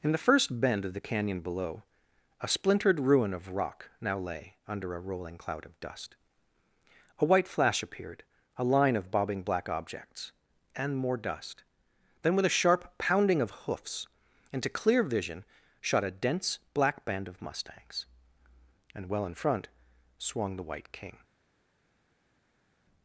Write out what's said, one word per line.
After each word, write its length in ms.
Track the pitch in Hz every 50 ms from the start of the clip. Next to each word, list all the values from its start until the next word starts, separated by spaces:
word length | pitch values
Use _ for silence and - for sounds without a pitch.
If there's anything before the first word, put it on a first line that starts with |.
| -
In 100 | 151 156
the 140 | 160 -
first 320 | - 277 277 - - 127 117
bend 240 | 123 127 113 101 98
of 120 | 95 90
the 120 | 98 -
canyon 340 | - 120 107 104 104 95 90
below, 420 | 82 90 87 92 92 85 80 - - _ _ _ _ _ _ _ _ _ _ _
a 80 | -
splintered 520 | - - - - 190 196 202 - 208 180 156
ruin 360 | 131 135 143 131 117 98 92
of 160 | 87 87 95
rock 400 | 92 98 92 73 - _ - - _ _
now 160 | 120 104 98
lay 380 | 98 90 90 85 78 - 95 _ _ _
under 280 | - 104 101 95 90 87
a 40 | 87
rolling 380 | 90 95 95 90 90 82 85
cloud 300 | 87 - - 82 78 78
of 120 | - - _
dust. 340 | - 78 - - - - - _ _ _ _ _ _ _ _ _ _ _ _ _ _ _ - - _ _ _
A 80 | - 151
white 240 | 156 185 190 185 -
flash 340 | - - 139 117 - - -
appeared, 400 | - - - 95 87 85 - - _ _ _ _ _ _
a 80 | - 127
line 320 | 123 135 139 139 135 123
of 160 | 104 92 92
bobbing 320 | 101 104 101 101 101 98 87
black 240 | 101 92 90 -
objects, 640 | 104 82 82 82 - - - - _ _ - - - _ _ _ _ _ _ _ _ _
and 220 | - 135 143 139
more 220 | 131 131 127 127
dust; 460 | 117 107 98 80 82 - - - - _ _ _ _ _ _ _ _ _ _ _ _
then 120 | - 160 185
with 120 | 196 190
a 100 | 175 -
sharp 420 | - - 175 180 175 - - _
pounding 440 | _ - - 180 202 208 196 185 151
of 260 | 123 101 - - -
hoofs, 400 | - 117 - _ - - - - _ _ _ _ _ _ _ _ _ -
into 160 | 135 - 123
clear 340 | - - - 214 240 254 214
vision 400 | 147 117 104 85 - 82 90 101 _ _ _ _ _ _ _
shot 240 | - - - 110 98
a 120 | 95 92
dense 420 | 95 - 123 151 185 - - - - _ _ _
black 300 | 147 139 139 143 - _
band 240 | - 98 98 98
of 140 | 92 90 -
mustangs, 640 | 110 - - - - - - - - _ - - - _ - _ _ _ _ _ _ _ - - _ _ _ _ _ _ -
and 140 | - 95 90
well 160 | 101 104 104
in 80 | 87 85
front 340 | - - 156 127 98 - - _ _ _ _ _ _ _ _ _
swung 380 | _ - - - 120 104 95 95
the 80 | 92 87
White 300 | 78 76 76 - - -
King. 240 | - - 92 - - _ _ _ _ _ _ _ _ _ _ _ _ _ _ _ _ _ _ _ _ _ _ _ _ _ _ _ _ _ _ _ _ _ _ _ _